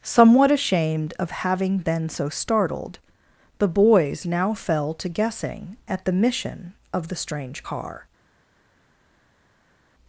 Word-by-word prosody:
Somewhat 245 Hz, +4 st, +7 dB
ashamed 160 Hz, -, 0 dB
of 185 Hz, -3 st, -3 dB
having 190 Hz, +1 st, -1 dB
been 165 Hz, -2 st, -2 dB
so 145 Hz, -, -4 dB
startled, 215 Hz, +8 st, -1 dB, 0.6 s
the 205 Hz, -, +3 dB
boys 195 Hz, -4 st, +4 dB
now 180 Hz, +5 st, -1 dB
fell 160 Hz, -5 st, -2 dB
to 180 Hz, -, -6 dB
guessing 210 Hz, +1 st, -4 dB
at 185 Hz, -, -6 dB
the 185 Hz, -, +1 dB
mission 200 Hz, -3 st, -1 dB, 0.2 s
of 165 Hz, -2 st, -4 dB
the 185 Hz, -, -6 dB
strange 145 Hz, -5 st, -6 dB
car. -, -, -10 dB
185 Hz, 120 wpm, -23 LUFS, 160-215 Hz, 0.6 s, Somewhat